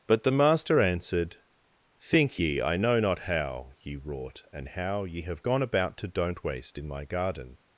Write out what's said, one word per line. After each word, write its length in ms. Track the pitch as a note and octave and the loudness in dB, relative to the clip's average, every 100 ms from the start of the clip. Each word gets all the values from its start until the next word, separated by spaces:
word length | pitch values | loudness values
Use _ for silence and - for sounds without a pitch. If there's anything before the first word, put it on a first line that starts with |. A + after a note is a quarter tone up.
| - | 2
But 160 | A2+ | 2
the 80 | C3 | 4
master 480 | C3+ D3 D#3+ - B2+ | 4 4 4 4 4
answered, 580 | F#2+ F2 - F2 E2+ - _ _ _ _ _ _ | 4 2 0 -2 -2 -8 _ _ _ _ _ _
"Think 400 | - E3 C#3+ - | 2 4 4 2
ye 240 | D#2+ C#2 | 0 2
I 160 | B1+ F2 | 0 0
know 220 | A2+ A#2 | 2 2
not 200 | G#2 F2 | 2 0
how 540 | - E2+ C#2+ B1+ B1+ - | -2 -2 -2 -6 -12 -16
ye 140 | D2 | -12
wrought 480 | C#2+ C#2+ C#2 C2 - - | -10 -8 -8 -8 -12 -16
and 160 | D2+ C#2 | -14 -10
how 340 | - F2+ G2+ | -6 -4 -4
ye 180 | F#2+ E2 | -4 -6
have 220 | E2 E2 | -6 -4
gone 200 | A#2+ C3+ | -2 0
about 340 | B2+ G2 F#2 - | 0 0 0 -4
to 80 | G2 | -6
don't 380 | F#2 F2 F2 | -2 -2 -2
waste 340 | D#2+ C2 - - | -4 -6 -8 -10
in 120 | D2 | -8
my 180 | C#2+ D2 | -8 -6
garden? 520 | F2+ F#2+ D2+ B1+ C2+ _ | -2 -2 -4 -12 -18 _